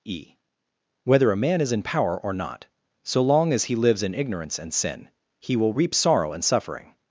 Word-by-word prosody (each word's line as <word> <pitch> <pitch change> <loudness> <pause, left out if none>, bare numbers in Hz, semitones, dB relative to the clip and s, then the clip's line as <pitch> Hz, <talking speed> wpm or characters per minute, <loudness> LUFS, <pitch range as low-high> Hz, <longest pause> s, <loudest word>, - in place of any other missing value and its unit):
E - - -11 0.7
Whether 135 -1 +5
a 95 - -2
man 170 - 0
is 140 -4 -1
in 110 -4 -2
power - - -1
or 100 - -6
not, 90 -1 -8 0.4
so 130 - 0
long 150 +4 +3
as 120 - +1
he 125 - -3
lives 115 -3 +2
in 95 -2 -3
ignorance 95 - -5
and 80 +1 -12
sin, - - -2 0.3
he 130 - -3
will 110 -1 +1
reap 165 +6 0
sorrow 155 - +3
and - - -8
suffering. - - -2
120 Hz, 205 wpm, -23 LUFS, 100-140 Hz, 0.7 s, Whether